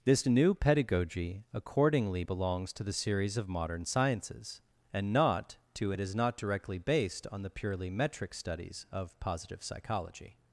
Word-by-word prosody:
This 135 +2 +6
new 140 +10 +7
pedagogy 95 - +2
accordingly 130 - +3
belongs 90 +1 -2
to 110 - -7
the 100 - -3
series 100 +1 0
of 105 -5 -2
modern 85 -1 -4
sciences, 130 -4 0 0.3
and 100 +1 -1
not - - +4 0.2
to 100 -2 -1
it 95 - -3
is 100 +1 -3
not 120 +1 +2
directly 100 -4 -3
based - - +1
on 100 0 -7
the 95 - -8
purely 95 -3 -4
metric - - -2
studies - - -7
of 95 -2 -7
"positive - - -6
psychology." - - -6
100 Hz, 155 wpm, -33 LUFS, 90-120 Hz, 0.3 s, new